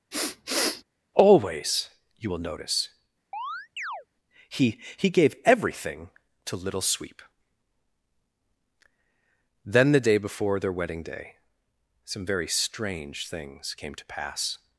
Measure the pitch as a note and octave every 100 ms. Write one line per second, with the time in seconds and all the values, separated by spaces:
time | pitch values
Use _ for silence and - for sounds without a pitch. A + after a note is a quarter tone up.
0 | _ - - - - - - - _ _
1 | _ - G3 F#3 G2+ D#2 - - - _
2 | _ _ A2 F2 E2+ E2 D#2 - - _
3 | _ _ _ G#5+ C6 C6+ C6+ - - A5+
4 | B4 _ _ _ _ - B2 - - -
5 | F#3+ F3+ C#3+ - - A#3+ F#2 - E2 D2
6 | E2+ _ _ _ - F#2+ F#2 F#2+ - -
7 | D#2 - - _ _ _ _ _ _ _
8 | _ _ _ _ _ _ _ _ _ _
9 | _ _ _ _ _ _ - A2+ C3+ C#3+
10 | A#2 G#2+ G2+ - G#2 G2 F#2+ F2+ E2+ E2
11 | D#2 - - _ _ _ _ _ _ _
12 | - G#2+ F#2 F#2+ D#2+ - - - G#2+ F2
13 | C#2+ C2+ - E2+ C#2+ C#2 - - D2+ C#2
14 | - - D2 - - - _